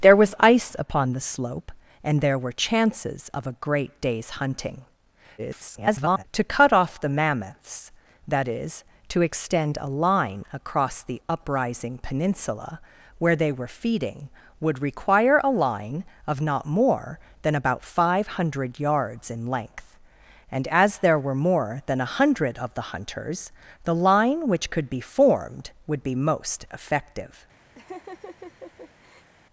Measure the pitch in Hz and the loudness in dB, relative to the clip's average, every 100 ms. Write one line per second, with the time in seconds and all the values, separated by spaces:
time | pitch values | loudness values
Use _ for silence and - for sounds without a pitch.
0 | 190 202 208 - 220 240 - - 151 151 | 10 10 8 6 6 6 2 -6 -2 0
1 | 131 127 - - 120 143 - - - _ | 0 -2 -6 -6 -6 -6 -12 -18 -20 _
2 | - 147 143 139 123 - - 226 226 220 | 0 2 2 0 -4 -4 0 2 2 0
3 | - - - - 135 120 147 147 131 _ | -8 -8 -8 -8 -8 -8 -2 0 -2 _
4 | 135 113 - - 135 127 - - - _ | -2 -2 -6 -6 -4 -4 -6 -10 -20 _
5 | _ _ - - 117 - - - - 208 | _ _ -20 -12 -12 -10 -14 -2 -2 0
6 | 175 190 - - 214 - 285 196 175 - | 0 0 -2 -4 -2 4 6 6 2 -2
7 | 147 139 156 131 95 - - - - - | -2 0 0 -2 -6 -14 -14 -12 -12 -20
8 | _ _ - 143 127 113 147 - - _ | _ _ -4 -2 -2 -4 -6 -10 -14 _
9 | - 175 170 - - 175 151 147 143 139 | -4 0 0 -2 -2 0 0 -4 -6 0
10 | 170 196 123 98 - - - 156 135 - | 2 2 0 -6 -12 -14 -4 -2 -2 -4
11 | - 120 - 165 - 139 123 117 120 127 | -8 -10 -6 -6 -2 -2 -2 -4 -8 -8
12 | - - 180 190 - 110 - 165 - - | -6 -2 0 -2 -4 -6 -10 -14 -18 -20
13 | - - 170 160 156 131 120 - 233 220 | -20 -2 0 2 0 -2 -8 -6 -2 -2
14 | 120 - 139 - - - 156 131 143 - | -2 -8 -18 -18 -20 -4 -2 0 -4 -4
15 | - 196 240 294 277 240 135 104 104 147 | 2 4 6 4 4 2 0 0 -6 -10
16 | - - - 139 151 139 151 170 254 151 | -10 -10 -6 -2 -2 -2 -2 2 2 2
17 | - 156 - - 151 147 131 123 - - | -4 -14 -18 -4 -2 2 2 0 -2 0
18 | 170 185 208 - 165 143 127 120 147 147 | 2 2 0 -2 -2 -2 -6 -2 0 0
19 | 110 117 - 117 117 127 107 - - - | -2 -6 -8 -6 -4 -4 -6 -16 -18 -20
20 | - - - - - 131 135 165 202 - | -20 -20 -20 -20 -6 -6 0 4 4 4
21 | 180 156 135 135 170 175 107 127 - 131 | 4 4 2 0 2 2 0 -6 -4 -2
22 | 127 - 285 269 139 - 120 - - 82 | -2 2 2 4 0 -2 -8 -8 -8 -10
23 | 104 - 110 175 - - - - - 170 | -10 -10 -8 -8 -10 -16 -20 -8 -2 2
24 | 185 202 233 311 302 175 - - 139 131 | 4 6 4 0 0 0 0 -4 -4 -6
25 | - - 277 123 67 135 - - - 147 | -4 4 6 6 -2 -14 -18 -16 -6 -4
26 | 135 127 147 143 - - - - - 147 | -2 0 0 0 -4 -8 -10 -16 -4 -4
27 | - - - - - _ _ - - 370 | -4 -14 -14 -18 -20 _ _ -20 -16 -16
28 | - 359 381 - 359 _ 339 - - _ | -16 -18 -18 -18 -20 _ -20 -20 -20 _
29 | - - _ _ _ | -20 -20 _ _ _